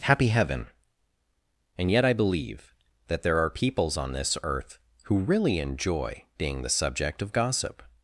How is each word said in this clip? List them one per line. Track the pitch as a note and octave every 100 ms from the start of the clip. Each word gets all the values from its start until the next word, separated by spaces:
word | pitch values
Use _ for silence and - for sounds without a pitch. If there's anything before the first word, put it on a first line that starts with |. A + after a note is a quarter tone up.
Happy | - C#3 B2
heaven! | A2+ D#2+ C2 A1+ _ _ _ _ _ _ _ _ _ _ -
and | F2+
yet | A2
I | B2+
believe | A#2 G2+ F2 A#1 G#1 - _ _ _ -
that | E2
there | F2 E2
are | D#2+
peoples | - B2+ C3 E2 D#2+
on | C2
this | C2 C#2 -
earth | D#2 C2+ - - _ _
who | - G2
really | G2 G#3 F#3 F2
enjoy | C#2 C2+ F#2+ D#2+ A#1 - _ -
being | D2+ C2+
the | B1
subject | - D2 C#2 D2 -
of | G#2
gossip. | A#2 A#2+ C3 - - - _